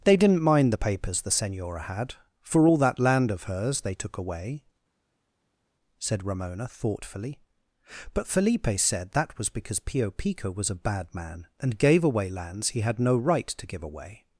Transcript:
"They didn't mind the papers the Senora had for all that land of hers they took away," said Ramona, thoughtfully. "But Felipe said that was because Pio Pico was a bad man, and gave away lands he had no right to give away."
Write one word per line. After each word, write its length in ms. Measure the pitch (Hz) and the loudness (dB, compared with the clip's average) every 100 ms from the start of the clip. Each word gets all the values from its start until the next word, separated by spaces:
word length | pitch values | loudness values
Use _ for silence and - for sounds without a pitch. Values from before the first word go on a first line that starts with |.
"They 140 | - 196 | 6 6
didn't 240 | 208 180 | 6 6
mind 320 | 156 151 135 | 6 6 4
the 60 | 110 | 2
papers 460 | 110 98 - 90 | 0 -2 -2 -4
the 80 | 98 | -2
Senora 520 | - 104 95 87 85 | -4 -4 -6 -8 -8
had 320 | 82 98 127 - _ _ | -8 -6 -6 -10 _ _
for 260 | - 160 | 0 6
all 140 | 160 160 | 6 6
that 220 | 131 - | 4 4
land 320 | 127 131 123 | 2 4 2
of 120 | 92 | -2
hers 380 | - 95 117 139 | -4 -4 -2 -4
they 120 | 101 | -6
took 240 | 95 104 - | -6 -8 -6
away," 480 | 92 85 98 147 _ _ _ _ _ _ _ _ _ _ _ _ _ _ | -6 -6 -8 -10 _ _ _ _ _ _ _ _ _ _ _ _ _ _
said 260 | - 107 | -4 -4
Ramona, 440 | 95 92 90 90 90 | -2 -4 -6 -8 -10
thoughtfully. 720 | - 113 101 - 98 120 151 _ _ _ _ _ - - | -4 -4 -4 -8 -10 -10 -12 _ _ _ _ _ -18 -6
"But 140 | - - | -6 0
Felipe 520 | 190 202 233 - 98 | 2 2 2 0 0
said 300 | - 92 90 | 0 -2 -2
that 240 | 143 156 - | -2 -2 -6
was 140 | 110 | -6
because 300 | - - 104 | -6 -6 -6
Pio 320 | - 139 104 | -2 -2 -2
Pico 400 | - 202 185 98 | -2 -4 -4 -6
was 180 | 92 101 | -4 -4
a 140 | 90 | -4
bad 280 | 113 101 87 | -4 -6 -8
man, 360 | 90 82 80 - _ | -10 -12 -14 -18 _
and 200 | 135 110 | -4 2
gave 240 | 143 170 | 6 6
away 260 | 160 110 95 | 4 0 -2
lands 400 | 92 85 98 - | -6 -10 -6 -4
he 120 | 120 | -2
had 180 | 107 113 | -2 0
no 180 | 123 127 | 2 2
right 300 | 131 160 - | 2 0 -2
to 180 | - - | -12 -10
give 160 | 90 | -10
away." 440 | 78 76 73 104 _ | -10 -12 -16 -20 _